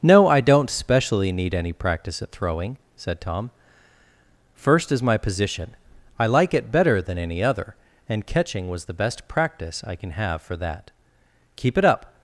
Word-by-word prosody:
"No, 190 +3 +10
I 145 -5 +6
don't 140 -1 +5
specially 115 -7 +1
need 90 +1 -3
any 85 -1 -3
practice 85 -1 -4
at - - -10
throwing," 85 +10 -5 0.2
said 85 -2 -7
Tom. 115 +5 -6 1.0
"First 155 +2 +3
is 130 -3 +1
my 115 -4 +3
position. 100 -1 -4 0.4
I 115 - +2
like 140 +10 +4
it - - 0
better 160 - +4
than 90 -1 -7
any 85 +1 -4
other, - - -1 0.3
and 105 -2 -4
catching 155 - -2
was 90 -1 -8
the - - -10
best 115 +7 -4
practice 120 - -3
I 90 - -8
can 90 0 -11
have 85 -6 -4
for 90 - -9
that. 85 -3 -8 0.6
Keep - - -1
it - - +4
up." - - +3
100 Hz, 175 wpm, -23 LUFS, 90-135 Hz, 1.0 s, No